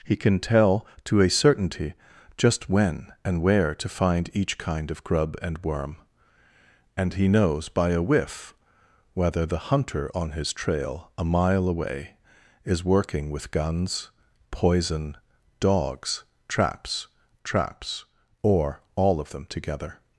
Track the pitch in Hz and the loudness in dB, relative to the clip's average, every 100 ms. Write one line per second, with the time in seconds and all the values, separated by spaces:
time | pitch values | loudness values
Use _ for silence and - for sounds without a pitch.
0 | - 107 113 95 - 113 104 101 - - | -2 0 2 2 4 4 6 4 -2 -18
1 | - 104 92 - 147 120 90 - 76 - | 0 4 4 6 4 4 -2 -4 -8 -10
2 | - - - - 120 - - 98 101 69 | -20 -20 -20 2 2 2 0 2 2 -2
3 | - - 98 87 87 104 78 76 - - | -12 -8 -4 2 4 4 2 -2 -8 0
4 | 92 87 85 104 95 - - 78 78 78 | 2 2 0 -2 -4 -4 -6 -4 -6 -8
5 | - 82 78 - 87 80 82 73 71 76 | -2 -2 0 -4 -8 -6 -4 -4 -6 -12
6 | _ _ _ _ _ _ _ _ _ - | _ _ _ _ _ _ _ _ _ -4
7 | 92 92 95 107 95 76 - - 87 85 | -2 2 4 6 4 0 -4 0 2 0
8 | 90 143 - - - _ _ _ _ _ | 2 0 0 -12 -16 _ _ _ _ _
9 | _ - 87 85 80 82 - 139 135 76 | _ 0 0 0 -2 -4 0 0 0 -4
10 | 71 90 82 76 73 - - 78 67 71 | -4 -4 -4 -4 -6 -4 -2 -2 -4 -8
11 | - - 85 87 90 95 92 85 - 69 | -12 -4 0 2 4 2 0 -2 -4 -6
12 | 73 _ _ _ _ _ - 87 90 98 | -10 _ _ _ _ _ -4 -2 4 2
13 | 101 73 73 73 - 80 78 82 90 - | 2 -6 -4 -8 -4 -2 -2 -2 -2 -6
14 | - _ _ _ _ - 90 90 82 78 | -10 _ _ _ _ 0 2 2 0 -4
15 | 76 71 _ _ _ _ 95 98 67 65 | -6 -12 _ _ _ _ 2 2 0 -6
16 | - - - _ - - 87 - - - | -8 -10 -12 _ -6 0 0 -2 -8 -10
17 | - _ _ _ - 104 - - - - | -10 _ _ _ -2 -2 -2 -8 -12 -12
18 | - _ _ _ 107 95 73 73 _ - | -14 _ _ _ 2 2 2 -4 _ 0
19 | 95 82 73 69 67 85 78 73 76 - | 0 0 -4 -12 -10 -8 -8 -8 -10 -14
20 | _ | _